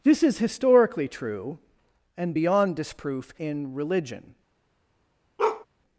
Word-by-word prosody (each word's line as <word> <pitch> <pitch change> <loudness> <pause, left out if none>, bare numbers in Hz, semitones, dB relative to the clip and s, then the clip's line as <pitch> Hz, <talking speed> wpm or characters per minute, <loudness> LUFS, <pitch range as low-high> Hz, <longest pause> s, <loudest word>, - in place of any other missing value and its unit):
This 300 +3 +5
is 275 -11 +4
historically 230 - +4
true 105 -5 -9 0.6
and 175 -1 -4
beyond 175 +3 +2
disproof 145 -4 -8
in 145 -4 -6
religion. 150 0 -5
165 Hz, 90 wpm, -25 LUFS, 145-215 Hz, 0.6 s, This